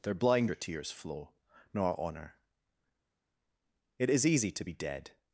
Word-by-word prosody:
Their 105 - -1
blind 120 +3 +4
your - - -2
tears 80 -4 -6
flow. - - -10 0.4
Nor 90 -3 0
honour. 80 -3 -7 1.6
It 125 - +2
is 145 +2 +6
easy 140 - +5
to - - -6
be 90 - -7
dead. 75 - -7
100 Hz, 145 wpm, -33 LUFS, 85-125 Hz, 1.6 s, is